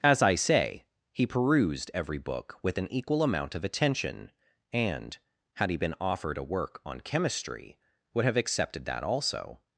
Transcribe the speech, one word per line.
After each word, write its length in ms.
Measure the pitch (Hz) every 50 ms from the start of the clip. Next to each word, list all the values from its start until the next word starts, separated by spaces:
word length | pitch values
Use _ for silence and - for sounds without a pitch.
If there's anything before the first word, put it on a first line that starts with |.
| -
As 200 | 147 139 - 120
I 100 | 98 92
say, 520 | 85 - - 165 117 71 55 50 - _ _ _ _ _ _
he 160 | _ - 127
perused 640 | 120 - 127 123 135 156 160 110 82 71 65 - - -
every 260 | 90 80 78 78 69
book 380 | - 69 65 65 - - - - -
with 140 | 92 -
an 140 | 92 95 -
equal 300 | - 131 120 - 151 151
amount 320 | 160 143 92 76 69 71 -
of 120 | 87 78
attention, 640 | 98 - - 151 147 139 - - 65 57 52 52 - _ _ _ _ _ _ _ _
and, 460 | - 120 117 101 80 62 57 58 - _ _ _ _ _ _ _ _
had 140 | - 107 92
he 80 | 87
been 180 | 76 85 82 78 _
offered 380 | 92 92 92 - - 78 73
a 60 | 71 67
work 380 | 69 90 92 78 - _ - _
on 160 | 76 64 65
chemistry, 760 | _ - - 160 180 147 - - - - 60 57 - - - _ _ _ _ _ _ _ _
would 100 | 117 113
have 140 | 127 110
accepted 480 | 123 117 - - - - - - 71 64
that 180 | - 62 58 67
also. 560 | 87 120 139 - - - 53 50 - 60 - _ _ _